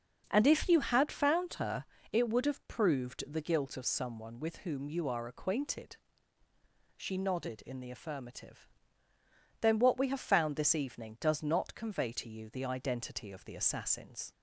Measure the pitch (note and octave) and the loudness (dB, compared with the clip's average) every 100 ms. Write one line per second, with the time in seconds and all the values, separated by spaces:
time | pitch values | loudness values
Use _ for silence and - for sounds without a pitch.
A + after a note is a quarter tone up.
0 | _ _ _ G#3 A#3 D4+ - E4+ - A#3+ | _ _ _ 6 8 6 6 4 4 2
1 | D4 - C#4+ E4+ F4+ - G#2+ A2 - _ | 2 2 2 2 -2 -4 -2 -2 -8 _
2 | - A3 A#3 A#3+ C4 C#4+ - - G3+ C3+ | -2 0 2 2 2 -4 -10 2 4 4
3 | B2+ - - D3+ D3+ D#3+ C3+ - - - | 0 -6 -4 -4 2 0 0 -4 -4 -2
4 | B2+ A2+ A2+ A#2 D#3+ - F3+ C#3 C#3+ E3 | -4 -6 -10 -6 -6 -6 -6 -4 -2 -2
5 | D3+ A#2+ A#2+ - - A3 C#4+ - - - | -2 -2 -4 -6 -2 -2 -2 -8 -10 -18
6 | _ _ _ _ _ _ _ _ _ _ | _ _ _ _ _ _ _ _ _ _
7 | - F#3+ F#3+ F3 C3+ A2 - C3 B2+ B2 | -4 -2 0 0 -2 -8 -8 -8 -8 -8
8 | - C#3+ A#2+ - A2+ - - _ _ _ | -6 -6 -8 -12 -16 -18 -20 _ _ _
9 | _ _ _ _ _ _ A3 A3 B3 - | _ _ _ _ _ _ 4 6 6 4
10 | C4+ F3+ - F#3 D#3 D3 D3 D#3+ C3 - | 0 0 2 2 4 2 2 2 -2 -6
11 | A2+ A2 D#3 D#3 D3 E3 - - A3+ F#3 | -12 0 0 2 0 0 -2 -6 -6 -2
12 | B2 A#2 A#2+ A2 A2 B2+ C3 C3 C3+ B2 | -2 -4 -8 -10 -8 -6 -4 -2 -2 -2
13 | - - G#2 F#2+ - F2 - B2+ G#2 - | -4 -8 -8 -10 -10 0 0 0 -4 -4
14 | - - - _ | -6 -12 -14 _